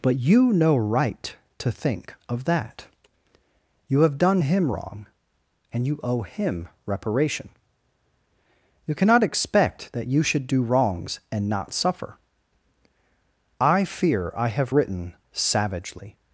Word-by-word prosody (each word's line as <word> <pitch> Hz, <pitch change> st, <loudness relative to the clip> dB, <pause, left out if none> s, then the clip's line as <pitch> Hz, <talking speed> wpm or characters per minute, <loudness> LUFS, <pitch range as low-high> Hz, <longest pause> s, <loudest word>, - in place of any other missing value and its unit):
But 130 Hz, 0 st, +1 dB
you 230 Hz, -, +5 dB
no 160 Hz, -6 st, +4 dB
right 115 Hz, 0 st, -1 dB, 0.2 s
to -, -, -1 dB
think -, -, -5 dB
of 120 Hz, +1 st, -5 dB
that. 170 Hz, -1 st, -2 dB, 1.0 s
You 135 Hz, +2 st, +2 dB
have 155 Hz, -4 st, +4 dB
done 185 Hz, +3 st, +3 dB
him 170 Hz, -1 st, +1 dB
wrong, 105 Hz, -1 st, -8 dB, 0.7 s
and 120 Hz, +2 st, -2 dB
you 150 Hz, +1 st, -3 dB
owe 125 Hz, -1 st, -1 dB
him 95 Hz, -, -5 dB, 0.2 s
reparation. 110 Hz, +9 st, -2 dB, 1.4 s
You 150 Hz, -, -3 dB
cannot 225 Hz, +7 st, +5 dB
expect 205 Hz, -1 st, +1 dB
that 120 Hz, -2 st, -6 dB
you 145 Hz, +5 st, +2 dB
should 145 Hz, -4 st, 0 dB
do 130 Hz, -1 st, +1 dB
wrongs 120 Hz, -8 st, 0 dB
and 105 Hz, -2 st, -3 dB
not 100 Hz, -2 st, -4 dB
suffer. 180 Hz, 0 st, -1 dB, 1.4 s
I 195 Hz, +1 st, +4 dB
fear 145 Hz, -, -1 dB
I 120 Hz, +1 st, 0 dB
have 135 Hz, +1 st, -2 dB
written 90 Hz, -11 st, -1 dB, 0.2 s
savagely. 100 Hz, -4 st, 0 dB
130 Hz, 130 wpm, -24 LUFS, 105-165 Hz, 1.4 s, you